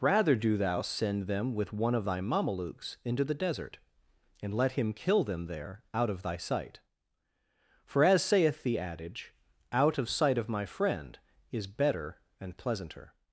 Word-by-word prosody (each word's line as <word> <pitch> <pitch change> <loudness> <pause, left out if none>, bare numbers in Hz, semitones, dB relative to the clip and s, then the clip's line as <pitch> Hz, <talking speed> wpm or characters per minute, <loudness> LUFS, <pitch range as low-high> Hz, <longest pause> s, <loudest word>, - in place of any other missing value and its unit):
Rather 195 -8 +5
do 110 -1 +2
thou 90 -3 +1
send 100 -3 -1
them 105 +5 -1
with 105 -3 -2
one 115 +3 0
of 115 -4 0
thy 95 -2 -1
Mamelukes 95 -3 -2
into 120 +4 0
the 150 - -1
desert 170 +1 -4 0.6
and 100 0 -5
let 130 +4 +2
him 120 -5 -1
kill 185 - +3
them 85 -4 -4
there 90 +6 -9
out 120 +1 +2
of 95 -2 -5
thy 85 -3 -3
sight, 85 - -4 1.1
for, 140 +1 +4
as 190 -1 +7
saith 175 -8 +4
the 120 -3 +1
adage, 85 -2 -8 0.4
'Out 145 +6 +4
of 125 -4 -1
sight 140 -5 +3
of 115 -2 -1
my 105 -3 -2
friend 95 - -2 0.3
is 105 -4 -4
better 140 +9 -1 0.2
and 95 -2 -10
pleasanter.' 100 -10 -6
110 Hz, 170 wpm, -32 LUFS, 95-135 Hz, 1.1 s, as